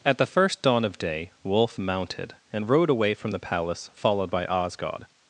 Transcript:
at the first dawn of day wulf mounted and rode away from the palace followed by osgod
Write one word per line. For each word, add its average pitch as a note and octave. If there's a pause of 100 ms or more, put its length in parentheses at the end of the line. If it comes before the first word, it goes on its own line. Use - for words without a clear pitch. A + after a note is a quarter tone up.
at C#3
the C3+
first -
dawn A#2+
of G#2
day E2 (120)
wulf G#2
mounted F#2 (180)
and G#2+
rode D#3
away A2
from G#2+
the G2
palace E2+
followed G2
by F2+
osgod F2+ (240)